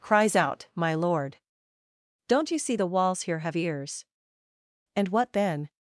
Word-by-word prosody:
cries 215 -2 +4
out 180 -3 +2
my 165 -2 0
lord. 160 -4 -1 0.9
"Don't 295 +6 +3
you 325 - 0
see 285 -5 -1
the 195 -5 0
walls 185 0 +1
here 165 -3 -3
have 165 +1 -5
ears!" 155 -4 -4 0.9
"And 200 -2 +1
what 240 +4 +1
then?" 165 -8 -1
185 Hz, 155 wpm, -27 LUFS, 165-210 Hz, 0.9 s, cries